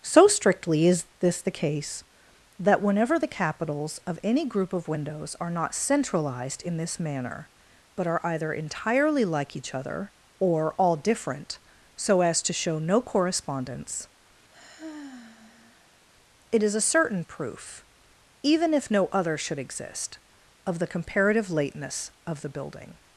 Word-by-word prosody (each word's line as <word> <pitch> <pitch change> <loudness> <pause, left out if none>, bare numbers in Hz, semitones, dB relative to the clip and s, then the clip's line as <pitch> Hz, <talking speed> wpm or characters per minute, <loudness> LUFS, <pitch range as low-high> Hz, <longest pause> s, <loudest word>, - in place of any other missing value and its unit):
So 325 +6 +10
strictly 180 - +4
is 180 0 +4
this 180 -1 +2
the 195 - -2
case, 150 -4 -4 0.6
that 195 +2 +5
whenever 215 +10 +3
the 310 - 0
capitals 155 - -3
of 175 -2 -5
any 255 +11 +2
group 195 -8 -2
of 180 -3 -3
windows 150 -1 -6
are 170 -1 -5
not 165 -4 -2
centralized 155 - 0
in 175 -2 -4
this 165 +3 -4
manner, 135 -7 -6 0.5
but 185 - -2
are 170 +1 0
either 160 -2 -2
entirely 235 - +1
like 145 -6 -3
each 130 0 -8
other, 165 +10 -7 0.3
or 160 -5 +2
all 180 -3 +4
different, 220 +9 -3 0.4
so 195 -4 +3
as 170 -2 +4
to 180 - 0
show 165 -2 -1
no 180 +8 +3
correspondence, 155 - -2 2.5
it 225 -2 +5
is 210 0 +3
a 220 - 0
certain 205 - +4
proof, - - -11 0.6
even 320 +3 +4
if 285 -5 +1
no 200 -4 +3
other 175 -5 +1
should 155 -1 -4
exist, 130 - -7 0.5
of 185 -2 -3
the 175 - -1
comparative 200 +3 +1
lateness 145 -3 -3
of 165 -3 -6
the 150 - -8
building. 75 - -12
175 Hz, 140 wpm, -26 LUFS, 155-205 Hz, 2.5 s, So